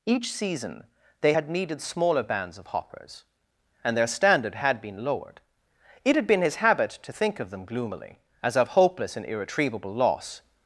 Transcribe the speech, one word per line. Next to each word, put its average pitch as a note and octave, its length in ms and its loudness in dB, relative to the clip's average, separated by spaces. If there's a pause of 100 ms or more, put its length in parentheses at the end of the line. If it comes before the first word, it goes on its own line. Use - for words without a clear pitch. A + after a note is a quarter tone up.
Each A#3+ 260 0
season A#2+ 540 -6 (360)
they D3+ 120 6
had D3+ 180 2
needed D#3+ 320 -4
smaller E3+ 420 0
bands G2 360 -4
of F#2 100 -18
"hoppers," - 560 -10 (580)
and A#2 140 0
their A#2 100 4
standard C#3 480 2
had B2+ 260 -2
been G#2 240 -10
lowered. C3 360 -6 (640)
It D4 120 4
had A#3 100 0
been G3 160 4
his D3+ 140 0
habit G#3+ 340 2 (120)
to - 100 -14
think G#3 280 -2
of F#2+ 100 -6
them F#2+ 140 -10
gloomily, G#2 540 -8 (240)
as A#2+ 140 0
of B2 120 4
hopeless F3+ 480 4
and A2 80 -8
irretrievable G#2+ 680 -4
loss. A2+ 500 0 (220)